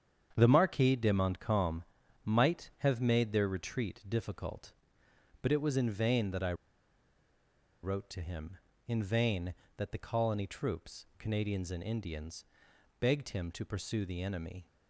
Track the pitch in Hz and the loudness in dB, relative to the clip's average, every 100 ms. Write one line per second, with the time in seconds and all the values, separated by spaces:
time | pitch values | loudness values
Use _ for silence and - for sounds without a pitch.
0 | _ _ _ - 117 147 185 - 131 131 | _ _ _ 6 8 8 6 4 4 4
1 | 110 101 95 92 - 107 87 82 - _ | 4 4 2 0 0 2 2 -2 -10 _
2 | _ _ - 110 139 170 - _ 143 120 | _ _ 0 4 4 2 -12 _ 0 2
3 | 123 117 113 104 101 92 - - 107 - | 2 2 2 2 2 0 -4 -4 -4 -6
4 | 98 113 - 92 82 - - _ _ _ | -2 -2 -2 -6 -8 -8 -18 _ _ _
5 | _ _ _ - 120 147 151 131 120 101 | _ _ _ -6 0 0 2 2 0 0
6 | 113 123 101 92 92 87 _ _ _ _ | 2 2 0 -2 -2 -4 _ _ _ _
7 | _ _ _ _ _ _ _ _ 90 98 | _ _ _ _ _ _ _ _ -6 -6
8 | - 95 82 82 80 95 _ _ - 113 | -6 -10 -6 -6 -8 -14 _ _ -4 -4
9 | 98 113 117 95 90 - _ - 104 - | 0 0 2 0 -4 -8 _ -8 -6 -6
10 | - 117 113 104 98 - 139 80 - - | -4 0 0 0 -4 -4 -4 -4 -8 -20
11 | - _ 107 107 104 98 87 87 101 113 | -20 _ -4 -2 0 -2 -2 -4 -4 -4
12 | 92 78 78 - - _ - _ _ _ | -4 -6 -8 -12 -18 _ -20 _ _ _
13 | 120 147 - 98 85 - 110 98 - 110 | 0 0 -2 -4 -6 -6 -6 -6 -4 -4
14 | 92 87 95 92 82 92 - _ | -2 -4 -4 -4 -6 -12 -16 _